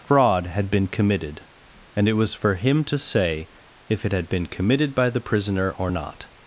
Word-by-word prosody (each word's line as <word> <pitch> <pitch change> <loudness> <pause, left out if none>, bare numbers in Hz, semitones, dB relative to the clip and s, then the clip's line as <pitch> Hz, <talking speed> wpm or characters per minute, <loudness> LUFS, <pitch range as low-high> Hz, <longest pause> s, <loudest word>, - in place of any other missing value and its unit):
Fraud 125 -11 +4
had 100 +2 -3
been 100 -1 +2
committed, 95 -7 -1 0.5
and 105 +1 +3
it - - +2
was 110 -1 +2
for 105 -2 +1
him 135 - +2
to 145 - -1
say 85 - 0 0.4
if 110 -3 -2
it - - -2
had 90 -4 -1
been 90 -2 -2
committed 135 - +1
by 125 -1 +3
the 125 0 -2
prisoner 100 -4 -1
or 90 -1 -3
not. 90 - -6
100 Hz, 195 wpm, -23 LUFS, 95-120 Hz, 0.5 s, Fraud